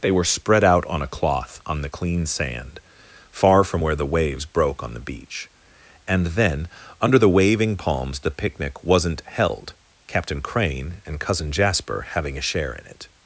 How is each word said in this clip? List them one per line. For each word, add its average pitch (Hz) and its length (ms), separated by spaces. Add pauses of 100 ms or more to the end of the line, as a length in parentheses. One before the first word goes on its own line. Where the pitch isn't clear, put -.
They 98 100
were 92 120
spread 107 400
out 90 240
on 76 140
a 69 60
cloth - 580
on 76 160
the 71 80
clean 87 400
sand, 67 540 (500)
far 95 340
from 85 180
where 78 140
the 73 100
waves 71 400
broke 73 380
on 58 100
the 57 80
beach, - 500 (560)
and 92 200
then, 85 420 (320)
under 123 180
the 107 100
waving 101 480
palms, 67 440
the - 100
picnic - 520
wasn't 87 420
held, - 480 (340)
Captain 78 340
Crane 78 640
and 76 140
Cousin 80 320
Jasper 82 520 (100)
having 71 240
a 69 40
share 69 320
in - 140
it. - 220 (160)